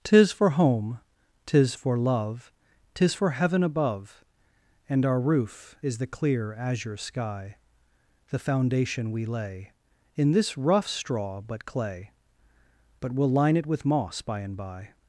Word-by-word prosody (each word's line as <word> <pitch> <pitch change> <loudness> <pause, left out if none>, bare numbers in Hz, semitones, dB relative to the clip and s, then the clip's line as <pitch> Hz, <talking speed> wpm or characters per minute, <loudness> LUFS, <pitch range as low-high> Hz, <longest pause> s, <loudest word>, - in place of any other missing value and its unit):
"'Tis 215 -2 +9
for 200 -3 +3
home, 120 -8 +2 0.5
'tis 135 -4 +5
for 125 -3 -1
love, 120 -1 -1 0.4
'Tis 180 -2 +3
for 195 0 +1
heaven 180 +6 +2
above, 140 - -2 0.7
And 135 -1 +2
our 130 -1 +2
roof 130 -5 -1
is 135 -6 -4
the 130 - -3
clear 125 -8 -2
azure 115 -3 -5
sky; 100 -3 -8 0.7
The 135 - -3
foundation 130 -4 0
we 115 0 -4
lay 100 -4 -7 0.4
In 145 -1 +3
this 215 -1 +2
rough 180 +9 +3
straw 100 -8 -4
but 110 +1 -11
clay, 105 -6 -7 0.9
But 130 - -6
we'll 135 +1 +2
line 145 +4 +4
it 165 -3 +1
with 155 -2 -3
moss 145 -2 0
by 105 -3 -6
and 100 -1 -9
by." 95 +1 -12
125 Hz, 145 wpm, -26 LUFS, 110-145 Hz, 0.9 s, Tis